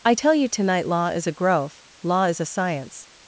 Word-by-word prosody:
I 235 +1 +5
tell 295 +6 +4
you 290 -4 +3
tonight 185 -6 0
law 175 0 0
is 170 0 -4
a 165 - -1
growth; 160 -4 0 0.2
law 180 +2 +2
is 170 -1 -1
a 165 - -2
science. 160 - -5
180 Hz, 220 wpm, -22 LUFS, 170-195 Hz, 0.2 s, I